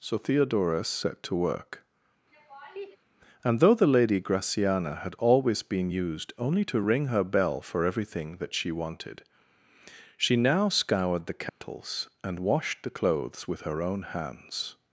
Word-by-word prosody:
So 115 - -2
Theodorus 110 - +1
set - - -3
to - - -4
work; 90 0 -3 1.6
and 115 -1 +2
though 205 +7 +10
the 215 -7 +5
lady 120 -7 +5
Graciana 95 -4 0
had 90 - -7
always 120 -1 +4
been 90 -3 -2
used 90 -3 -4
only 175 +12 +1
to 115 - -1
ring 115 +8 +2
her 110 -7 +1
bell 95 - +1
for 85 -1 -2
everything 90 -4 -4
that - - -8
she 85 - -1
wanted, 80 0 -8 0.9
she 125 - +3
now 150 +13 +4
scoured 90 - +1
the - - -6
kettles - - -8
and 95 -3 -6
washed 90 - -1
the - - -6
clothes - - -2
with - - -5
her 75 +1 -4
own 95 +3 -3
hands. 80 -7 -7
95 Hz, 150 wpm, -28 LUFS, 90-120 Hz, 1.6 s, though